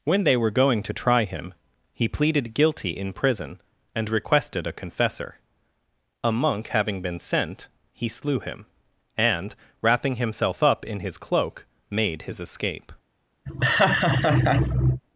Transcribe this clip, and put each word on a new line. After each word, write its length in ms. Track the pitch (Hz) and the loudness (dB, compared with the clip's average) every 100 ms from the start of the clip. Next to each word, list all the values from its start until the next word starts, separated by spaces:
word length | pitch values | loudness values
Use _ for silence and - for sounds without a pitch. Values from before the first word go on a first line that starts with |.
When 200 | - 196 | 2 4
they 120 | 165 | 4
were 160 | 127 113 | 4 2
going 300 | 113 139 113 | 4 4 2
to 100 | - | -2
try 320 | 104 - 123 | -2 2 2
him 280 | 104 80 85 - _ _ _ | 2 -6 -10 -14 _ _ _
he 140 | _ 117 | _ -4
pleaded 480 | - 151 151 117 | 0 0 0 -2
guilty 420 | 113 156 - 92 85 | 2 2 2 -6 -4
in 160 | 98 | -6
prison, 480 | - 135 113 71 90 _ _ _ | 0 0 0 -6 -10 _ _ _
and 160 | 113 110 | -6 0
requested 560 | 110 - 147 - 92 | -2 2 2 2 -4
a 80 | 82 | -6
confessor. 600 | - 90 - 117 - - - _ _ _ _ _ _ _ _ | -8 -10 -2 -2 -2 -10 -12 _ _ _ _ _ _ _ _
A 80 | 120 | 0
monk 380 | 113 147 104 - | 2 0 -2 -2
having 340 | 110 107 95 | 0 0 -4
been 160 | 90 85 | -4 -6
sent, 480 | - 160 82 98 - _ _ | -4 -2 -2 -8 -16 _ _
he 160 | _ 120 | _ -8
slew 320 | - 147 135 | -6 -4 -4
him, 260 | - 60 - _ _ _ _ - | -4 -12 -16 _ _ _ _ 0
and, 360 | 113 87 98 - - _ | 0 0 -6 -12 -20 _
wrapping 340 | 113 120 139 117 | 2 2 0 -2
himself 480 | 117 - 101 - | -4 0 0 2
up 220 | 147 117 - | 2 2 -4
in 140 | 104 | -6
his 180 | 95 - | -6 -10
cloak, 480 | - 170 85 - - _ _ | -2 -2 -2 -6 -20 _ _
made 320 | 101 104 78 | -2 -2 -4
his 180 | - 107 | -8 -8
escape. 540 | - - 101 80 - - _ _ _ _ - - - - 202 - 175 - 165 - - 139 - - 127 - _ | -10 -4 -4 -6 -14 -20 _ _ _ _ -14 -2 0 4 4 4 2 2 4 4 4 2 2 2 2 0 _